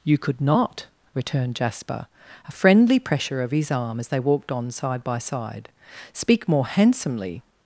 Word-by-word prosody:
"You 150 -3 +4
could 140 -2 -5
not," 140 +2 +1 0.3
returned 130 -2 -3
Jasper, 120 -3 -5 0.4
a - - -12
friendly 235 +7 +6
pressure 135 - -3
of 125 - -5
his 150 0 -1
arm, 120 -4 -3
as 120 - -7
they 135 +1 -2
walked 145 +2 0
on 125 -2 -5
side 130 -1 -5
by 120 -1 -4
side, 120 -2 -8 0.4
"speak 230 -1 +2
more 145 -6 +2
handsomely." 145 - +1
135 Hz, 165 wpm, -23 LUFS, 120-150 Hz, 0.4 s, friendly